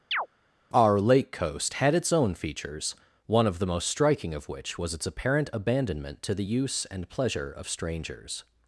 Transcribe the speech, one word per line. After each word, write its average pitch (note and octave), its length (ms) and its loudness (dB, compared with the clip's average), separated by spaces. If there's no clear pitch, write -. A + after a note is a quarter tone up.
Our G#2 280 8
lake B2+ 300 4
coast D2 420 -4
had C#3+ 200 2
its E3+ 200 0
own A#2+ 200 4
features, D2+ 640 -8
one A2+ 200 4
of F2 120 0
the G2 80 0
most F2 220 -2
striking D3 440 2
of D#2 160 -8
which - 320 -10
was E2+ 160 -4
its E2 140 -6
apparent C#3 440 0
abandonment G2+ 720 -2
to G2 140 -2
the G2 80 -4
use B2 420 -2
and F#2 240 -8
pleasure F2 420 -2
of - 160 -12
strangers. D#2 760 -6